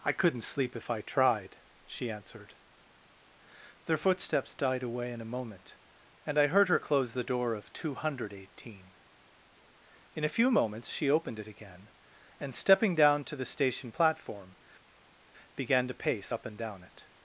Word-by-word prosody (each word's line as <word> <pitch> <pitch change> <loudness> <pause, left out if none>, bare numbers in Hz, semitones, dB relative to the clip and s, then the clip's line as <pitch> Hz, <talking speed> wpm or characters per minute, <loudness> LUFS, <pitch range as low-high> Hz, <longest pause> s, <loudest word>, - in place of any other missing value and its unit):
"I - - +2
couldn't 165 -10 +1
sleep 125 0 -1
if 115 - -9
I 115 -3 -1
tried," 115 -6 +1 0.3
she 125 - -5
answered. 105 -3 -10 1.3
Their 160 - +1
footsteps 185 +4 +1
died 130 -3 -1
away 120 0 -4
in 120 -1 -8
a 115 +2 -7
moment, 110 -7 -9 0.5
and 150 0 0
I 145 - +6
heard 195 +5 +5
her - - +4
close 135 -5 0
the 125 - -2
door 125 -2 -1
of 105 -2 -9
two 150 -4 -5
hundred 130 -8 -4
eighteen. 95 -1 -14 1.2
In 155 - -6
a 150 0 0
few 245 +3 +4
moments 115 - +1
she 145 - -1
opened 145 -7 +1
it 105 - -8
again, 100 -2 -16 0.5
and, 135 -2 -6
stepping 195 - +5
down 145 -2 +6
to - - -6
the 130 -2 -5
station 130 -3 0
platform, 105 - -1 1.0
began 130 -1 +2
to 125 - -5
pace 100 -4 -2
up - - -4
and 105 - -9
down 105 -5 -7
it. - - -18
125 Hz, 165 wpm, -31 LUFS, 110-145 Hz, 1.3 s, I